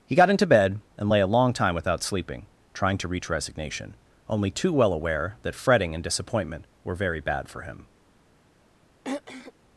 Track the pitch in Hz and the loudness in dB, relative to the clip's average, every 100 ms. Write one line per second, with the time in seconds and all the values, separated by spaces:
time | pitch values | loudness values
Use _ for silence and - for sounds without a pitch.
0 | _ 143 180 202 185 117 98 104 _ - | _ 6 6 6 6 6 4 0 _ -6
1 | 104 107 95 117 127 117 101 85 90 80 | 2 4 4 4 2 2 0 0 -2 -2
2 | - 98 85 62 110 _ _ - 95 98 | -2 -4 -4 -12 -14 _ _ -2 0 0
3 | 87 87 - 80 - - 76 - 50 - | -4 -6 -4 -4 -4 -8 -8 -10 -14 -18
4 | _ _ - 110 98 - 190 147 110 82 | _ _ -6 -2 -2 0 0 4 2 2
5 | 82 76 87 - 90 - - 120 87 80 | -2 -2 -4 -6 -10 -2 2 4 2 -4
6 | 82 - 90 110 82 78 - _ - 87 | -6 -6 -4 -4 -4 -10 -14 _ -10 -4
7 | 95 82 78 71 - - 71 53 - _ | -2 -2 -4 -4 -6 -14 -14 -16 -20 _
8 | _ _ _ _ _ _ _ _ _ _ | _ _ _ _ _ _ _ _ _ _
9 | 269 285 - 262 - _ _ | -8 -8 -8 -18 -18 _ _